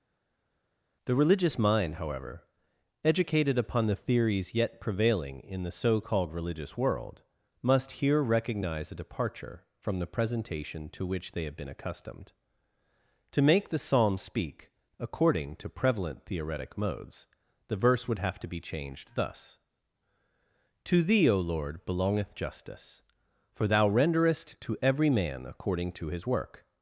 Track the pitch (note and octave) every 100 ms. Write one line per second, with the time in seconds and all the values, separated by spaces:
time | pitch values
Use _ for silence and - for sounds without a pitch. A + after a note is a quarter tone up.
0 | _ _ _ _ _ _ _ _ _ _
1 | - B2 D3+ F#3+ F3 - G#2 A2 E2+ D#2
2 | D#2 C2+ B1+ C2+ _ _ _ _ _ _
3 | D#3+ D#3+ F3 D#3 C#3 B2 A2+ B2 A2 G2+
4 | - A#2+ A2+ G2 F2+ A2+ A2+ - - F#2+
5 | A2+ G2+ C#2 C2+ - F#2 F2+ - A#2+ A2
6 | - G#2 E2+ E2 E2+ D#2 D2 - C3 B1+
7 | G#1+ - _ _ _ _ A#2+ C3 - -
8 | C#3 D3+ B2+ A2+ A#2 G#2 F#2 D#2+ D#2 E2+
9 | E2 - - - - - _ _ - F#2+
10 | F2 - A2+ A#2 G#2+ D#2 D2+ D#2+ D2+ -
11 | F#2 F#2 - F2 D#2 D2 C#2 C2+ F2+ E2+
12 | - G1+ F2+ _ _ _ _ _ _ _
13 | _ _ _ - C#3 F#3 - D#3 - C3
14 | G#2+ F#2+ - A#2 E2 - - _ _ _
15 | A#2+ - E3 F#2+ C#2+ D2+ E2+ - C3 A2+
16 | E2+ B1+ - F2 D#2 D2+ D2 - G#2 A#1+
17 | G1+ - - _ _ _ _ G2+ A#2+ B2+
18 | - G#2 F#2 - F2 E2+ - D#2 C#2 C2+
19 | - - D#2+ - - - _ _ _ _
20 | _ _ _ _ _ _ _ _ - F3
21 | E3 A3 D3 G2 F2 D#2+ D2 E2 - F2+
22 | F#2+ G#2 F#2+ - D2 - - G1+ - -
23 | _ _ _ _ _ _ G#2+ G#2+ G#2 A2
24 | D#3 E3 E3 D#3 - - - G#2 C3 C#3
25 | D#3 A#2+ E2 C2 B1+ - - E2+ F2 -
26 | D#2+ E2+ G#2 G#2+ - - _ _